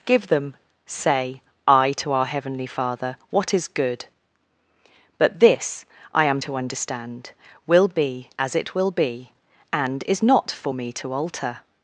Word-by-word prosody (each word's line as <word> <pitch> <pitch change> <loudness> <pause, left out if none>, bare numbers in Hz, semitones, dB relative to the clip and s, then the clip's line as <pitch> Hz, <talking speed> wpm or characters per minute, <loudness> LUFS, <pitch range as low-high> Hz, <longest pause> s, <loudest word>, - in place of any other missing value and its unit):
Give 250 -3 +3
them, 140 -2 0 0.3
say 130 -1 -1 0.3
I 135 -1 +7
to 140 +1 -4
our 130 -1 +2
heavenly 135 -2 -5
father, 125 0 -4
what 200 +1 0
is 175 -4 +1
good. 125 -5 -3 1.1
But - - +2
this, 470 +1 +5 0.3
I 155 - +5
am 140 -1 +1
to 135 0 -6
understand, 125 -1 -6 0.3
will 180 +4 +6
be 135 -7 -3
as 135 +1 -2
it 165 - -2
will 190 +1 +1
be, 125 -8 -3 0.4
and 130 +1 -1
is 195 +1 0
not 255 +3 +5
for 140 -2 -5
me 120 -2 -7
to 130 +1 -7
alter. 135 -4 -4
135 Hz, 150 wpm, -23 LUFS, 130-165 Hz, 1.1 s, I